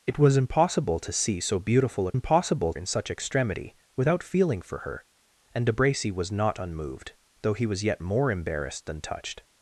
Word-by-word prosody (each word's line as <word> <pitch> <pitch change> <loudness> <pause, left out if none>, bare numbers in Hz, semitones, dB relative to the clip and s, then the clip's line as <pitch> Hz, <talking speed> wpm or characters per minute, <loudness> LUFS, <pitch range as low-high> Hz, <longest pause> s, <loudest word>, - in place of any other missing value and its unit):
It - - -2
was 145 -2 +7
impossible 150 - +3
to - - -9
see 105 -6 +1
so 90 +2 0
beautiful 115 -1 +2
a 90 - -4
impossible 155 - +2
in 90 - -10
such 100 - -2
extremity - - -2 0.2
without 160 +7 +2
feeling 180 - +1
for - - -9
her, - - -9 0.5
and 120 0 -1
De 115 - +4
Bracy 130 -2 +2
was 90 0 -4
not 105 +1 0
unmoved, 80 -7 -9 0.3
though 110 -1 +1
he 115 +3 -1
was 100 -1 -2
yet 110 -5 0
more 120 +10 +1
embarrassed 90 -5 -5
than 80 -1 -8
touched. - - -8
110 Hz, 185 wpm, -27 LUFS, 90-135 Hz, 0.5 s, was